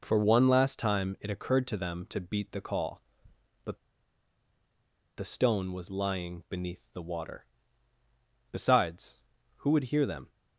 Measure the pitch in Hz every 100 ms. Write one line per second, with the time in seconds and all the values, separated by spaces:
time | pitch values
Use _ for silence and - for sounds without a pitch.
0 | - 107 104 117 131 127 131 - 110 101
1 | 95 95 98 98 - 131 127 101 87 85
2 | 101 101 90 104 101 101 - 95 80 -
3 | _ _ - _ _ _ - - _ _
4 | _ _ _ _ _ _ _ _ _ _
5 | _ - 98 - 123 104 92 92 87 95
6 | 98 95 87 87 - 90 90 82 _ 90
7 | 82 85 80 - _ _ _ _ _ _
8 | _ _ _ _ _ - - 127 87 87
9 | - - _ _ _ _ 139 156 131 151
10 | 123 76 65 _ _